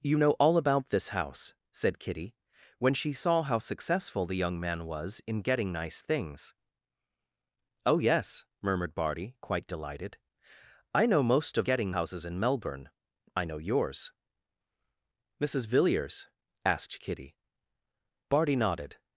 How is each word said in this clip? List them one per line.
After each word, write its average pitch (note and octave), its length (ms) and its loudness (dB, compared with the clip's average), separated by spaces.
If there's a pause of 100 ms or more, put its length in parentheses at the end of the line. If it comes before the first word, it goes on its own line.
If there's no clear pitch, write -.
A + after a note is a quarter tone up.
'You C#3+ 160 2
know D3 140 6
all D#3 260 6
about C#3 320 2
this - 200 2
house,' D2+ 440 -4 (160)
said - 300 0
Kitty, F2 360 -8 (440)
when C3 160 2
she D3 180 -2
saw E3 300 2
how C3+ 160 0
successful - 680 -2
the F#2 160 -2
young F2 180 0
man E2+ 260 -4
was D#2+ 420 -6
in A2 160 -4
getting A#2+ 280 0
nice E2 300 -4
things. E2 540 -4 (1300)
'Oh, D#3+ 140 4
yes,' C3+ 460 0 (160)
murmured F2+ 340 0
Barty, E2 460 -4
quite F2+ 260 -4
delighted, D#2 500 -8 (760)
'I G#3 120 4
know E3+ 180 4
most B2 340 2
of G2+ 80 2
getting A2+ 300 0
houses E2+ 320 -2
in F2 140 -4
Melbourne G2 500 -2 (460)
I F2+ 100 0
know D#2+ 120 -6
yours.' E2+ 540 -2 (1300)
'Missus C#3+ 260 0
Villiers'?' A2 600 0 (360)
asked - 360 0
Kitty. - 360 -8 (960)
Barty D3 260 4
nodded. F2+ 420 0 (200)